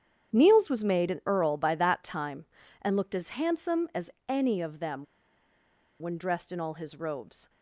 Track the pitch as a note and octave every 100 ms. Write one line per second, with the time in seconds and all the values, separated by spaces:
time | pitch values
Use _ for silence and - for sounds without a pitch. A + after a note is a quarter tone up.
0 | _ _ _ A3 E4+ A4 F#4+ B3 G#3 F3+
1 | F3 F3 - G3 D#3+ D3+ D#3 D#3+ F3 -
2 | - E3 D3 C#3 E3 _ - - G3+ G3
3 | F#3+ F#3 F3 A#3+ E4 E4 - E4+ E4+ C4
4 | B3+ _ - C4+ C4 G3 E3 D3+ D#3+ C#3
5 | C#3+ _ _ _ _ _ _ _ _ _
6 | E3+ E3+ F3+ E3+ - F3 D#3+ D#3 D#3 D3
7 | D#3+ C#3 G#2 - - _